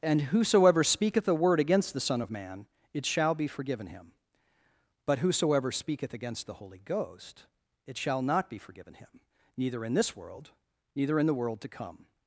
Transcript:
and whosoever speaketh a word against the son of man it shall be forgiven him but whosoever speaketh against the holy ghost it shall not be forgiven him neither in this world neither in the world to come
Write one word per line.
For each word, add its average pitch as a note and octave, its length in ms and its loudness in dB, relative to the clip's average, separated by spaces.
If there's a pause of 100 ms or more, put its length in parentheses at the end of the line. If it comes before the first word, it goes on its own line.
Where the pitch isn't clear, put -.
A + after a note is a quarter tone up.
and D3+ 180 2
whosoever F3+ 600 6
speaketh - 440 0
a F3+ 80 4
word E3 240 4
against F3 340 2
the C#3 60 -4
son B2 220 0
of G#2+ 120 -6
man G2 360 -10 (280)
it C#3+ 100 -6
shall D#3+ 300 0
be D#3 140 -2
forgiven B2+ 400 -6
him F2 240 -16 (920)
but C#3 140 2
whosoever D3 520 2
speaketh - 420 -6
against A#2+ 320 -10
the G2+ 80 -12
holy F#2+ 240 -16
ghost G2 680 -8 (400)
it B2 120 -12
shall C3 240 -2
not D#3+ 260 0
be G#2+ 120 -12
forgiven - 340 -20
him - 280 -20 (340)
neither B2 280 -4
in A#2 120 -2
this - 200 2
world F#2+ 360 -16 (420)
neither C#3 240 0
in D3+ 80 4
the D#3 80 2
world A#2+ 280 -2
to B2 60 -12
come - 400 -14 (180)